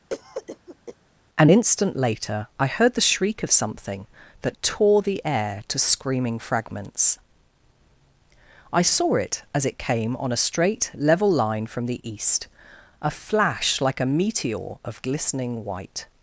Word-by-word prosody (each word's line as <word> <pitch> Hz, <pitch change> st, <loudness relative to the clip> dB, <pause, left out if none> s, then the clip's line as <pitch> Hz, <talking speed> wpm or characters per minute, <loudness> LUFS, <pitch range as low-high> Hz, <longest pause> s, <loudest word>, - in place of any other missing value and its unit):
and 155 Hz, +1 st, +8 dB
instant 205 Hz, -, +4 dB
later 110 Hz, -3 st, -4 dB
I 135 Hz, -, +1 dB
heard 235 Hz, -, +2 dB
the 230 Hz, -, -3 dB
shriek 205 Hz, 0 st, +2 dB
of -, -, -5 dB
something -, -, +2 dB, 0.4 s
that -, -, -6 dB
tore 210 Hz, -1 st, +3 dB
the 200 Hz, -1 st, -4 dB
air 105 Hz, -8 st, -4 dB
to 140 Hz, -, -4 dB
screaming 125 Hz, -4 st, +5 dB
fragments. -, -, -1 dB, 1.5 s
I 175 Hz, -, +3 dB
saw 340 Hz, -, +4 dB
it -, -, -3 dB
as 145 Hz, -1 st, +3 dB
it 130 Hz, -, -5 dB
came 115 Hz, -1 st, -3 dB
on 130 Hz, -1 st, -6 dB
a 120 Hz, -, -3 dB
straight, 175 Hz, -, +2 dB
level 165 Hz, +8 st, +2 dB
line 110 Hz, -5 st, -1 dB
from 120 Hz, +1 st, -7 dB
the 125 Hz, 0 st, -6 dB
east; 105 Hz, -2 st, 0 dB, 0.6 s
a 150 Hz, -, -1 dB
flash 210 Hz, -6 st, -1 dB
like 135 Hz, 0 st, -1 dB
a 130 Hz, -, -2 dB
meteor 180 Hz, +11 st, -3 dB
of 120 Hz, -3 st, -12 dB
glistening 130 Hz, -4 st, -4 dB
white. 95 Hz, -1 st, -10 dB
135 Hz, 140 wpm, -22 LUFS, 120-195 Hz, 1.5 s, and